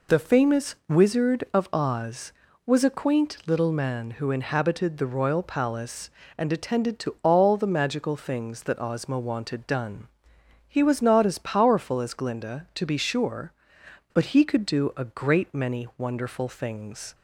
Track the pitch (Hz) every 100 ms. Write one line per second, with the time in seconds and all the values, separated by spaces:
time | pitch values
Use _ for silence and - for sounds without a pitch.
0 | _ 160 - 247 277 285 - - - 156
1 | 208 240 247 254 - 196 185 160 143 117
2 | 113 127 - _ _ _ - 254 262 -
3 | 285 294 294 - - 160 165 156 135 120
4 | 117 117 143 135 123 151 156 165 175 151
5 | 135 131 135 160 180 147 120 117 120 -
6 | - _ - - 156 160 - 233 233 220
7 | - - 165 175 196 208 208 170 143 147
8 | - 139 - 123 113 117 - - 117 117
9 | - 131 120 117 113 120 - 135 113 104
10 | - _ _ _ _ _ _ 285 285 277
11 | 233 220 208 - - 202 240 208 - 127
12 | 120 - 127 117 107 131 170 - 160 147
13 | - 247 214 113 170 _ _ _ - -
14 | _ 175 - 277 294 254 202 147 143 -
15 | 120 - 131 165 - 143 127 123 117 -
16 | 123 123 123 - 127 - 120 107 104 104
17 | - -